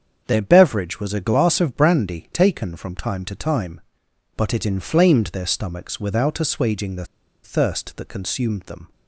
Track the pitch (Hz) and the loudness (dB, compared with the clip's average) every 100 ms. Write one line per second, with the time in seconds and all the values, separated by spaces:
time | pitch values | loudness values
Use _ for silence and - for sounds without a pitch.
0 | _ _ - 110 101 180 175 107 87 - | _ _ -2 -2 6 8 8 4 -4 -6
1 | 101 101 90 123 170 - 165 - 156 170 | -4 -4 0 2 2 2 -2 2 2 2
2 | 95 85 - - 190 - 95 82 95 90 | -2 -6 -8 2 2 2 -8 -8 -8 -6
3 | 117 95 92 98 156 143 90 85 - _ | -4 -4 -6 -6 -2 -2 -4 -10 -20 _
4 | _ _ _ - 110 120 107 95 - 160 | _ _ _ -4 -2 0 0 -2 0 4
5 | 180 131 98 95 90 - 95 87 - - | 6 4 2 -4 -6 -6 -6 -8 -10 -6
6 | 104 107 143 - 160 - 120 104 98 92 | -2 0 0 -2 -6 -2 -2 -2 -4 -6
7 | 85 _ _ _ - - 117 - - - | -10 _ _ _ -6 0 0 -2 -10 -12
8 | - 101 92 - 120 101 - 85 85 _ | -10 -8 -6 -4 -4 -4 -8 -14 -16 _